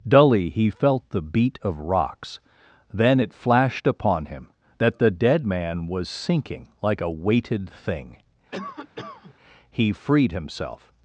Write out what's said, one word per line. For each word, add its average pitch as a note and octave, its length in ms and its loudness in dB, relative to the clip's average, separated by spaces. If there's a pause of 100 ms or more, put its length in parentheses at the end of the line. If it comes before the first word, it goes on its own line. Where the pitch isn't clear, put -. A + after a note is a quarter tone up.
Dully A2+ 420 6
he A2 200 2
felt C3+ 400 0
the F#2 120 -2
beat A2+ 400 0
of F2 160 -4
rocks. D#2 640 -4 (540)
Then A#2+ 260 2
it A#2 160 -2
flashed B2 540 2
upon F#2 400 0
him - 240 -16 (280)
that A2+ 200 0
the A2+ 120 4
dead A#2 360 2
man E2+ 420 -2
was F2+ 200 -4
sinking - 600 -4 (160)
like G#2 180 -2
a F2 80 -4
weighted G2 600 -2
thing. - 480 -10 (1500)
He A2 220 0
freed C#3 400 0
himself. D2 600 -12 (140)